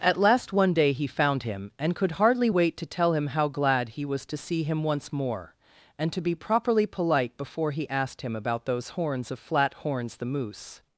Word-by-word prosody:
At 180 0 +4
last 215 +6 +5
one 195 -2 +4
day 150 -4 +5
he 145 +2 -3
found 140 -2 +1
him 100 -3 -6
and 160 +5 0
could 190 -3 0
hardly 235 +5 +4
wait 175 -6 +3
to 165 - -6
tell 170 0 +1
him 150 -2 0
how 150 +1 +1
glad 135 -4 +2
he 145 +6 -7
was 140 -1 -4
to 150 - -6
see 165 +2 -3
him 155 0 -1
once 150 -2 -2
more 120 - -4 0.4
and 160 +2 -2
to 185 - -3
be 175 0 0
properly 220 +5 +2
polite 145 - 0
before 150 +2 -3
he 150 -2 -5
asked 135 -1 -2
him 125 -3 -5
about 115 +2 -3
those 125 -1 -2
horns 140 -9 -3
of 130 - -7
Flat 140 -1 +1
horns 125 -6 -5
the 120 - -7
Moose. 125 -5 -6
145 Hz, 220 wpm, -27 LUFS, 130-170 Hz, 0.4 s, last